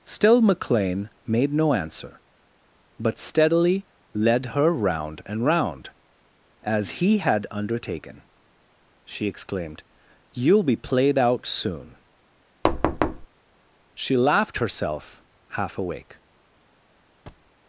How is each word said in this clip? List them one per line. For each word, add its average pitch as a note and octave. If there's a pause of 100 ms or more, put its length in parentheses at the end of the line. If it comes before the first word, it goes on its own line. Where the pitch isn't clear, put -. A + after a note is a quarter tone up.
Still A#3
McLean G#2 (160)
made B2+
no D#3
answer, - (800)
but A2+
steadily E3+ (280)
led A#2
her D3
round E2
and A2
round, C3 (720)
as G#2+
he G#3
had A#2
undertaken. G#2 (840)
"she -
exclaimed. F2 (500)
"You'll F3
be C3+
played C3+
out B2
soon." C2+ (2000)
She -
laughed D#3
herself - (260)
half -
awake. E2+ (1500)